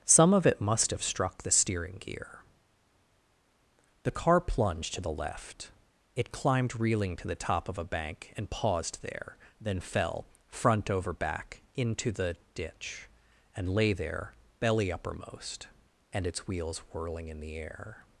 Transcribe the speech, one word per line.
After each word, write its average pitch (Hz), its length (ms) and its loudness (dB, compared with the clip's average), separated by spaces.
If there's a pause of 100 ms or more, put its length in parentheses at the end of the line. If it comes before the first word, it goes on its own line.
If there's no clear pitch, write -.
Some 170 280 10
of 190 120 4
it - 140 6
must 107 320 2
have 95 120 -4
struck - 400 -2
the 95 80 0
steering 90 480 2
gear. - 440 -12 (1600)
The 123 80 0
car 170 300 4
plunged 85 540 0
to - 60 -6
the 85 100 -2
left. - 600 -8 (440)
It 123 160 -2
climbed 127 480 2
reeling 107 380 2
to - 100 -8
the 87 80 -2
top - 340 0
of 95 80 -6
a 87 80 -4
bank 80 500 -6
and 101 140 -6
paused - 520 -2
there, - 360 -10 (220)
then 101 200 -2
fell, - 480 -2 (200)
front 110 420 2
over 90 240 0
back, - 480 -6 (140)
into 120 360 -2
the 90 240 -2 (200)
ditch - 520 -10 (480)
and 90 140 -2
lay 107 240 4
there, 85 400 -4 (260)
belly 110 320 2
uppermost, - 760 -8 (440)
and 92 160 -2
its - 200 -4
wheels 82 320 -4
whirling 82 480 -6
in 80 120 -10
the 78 160 -8
air. 101 500 -12 (140)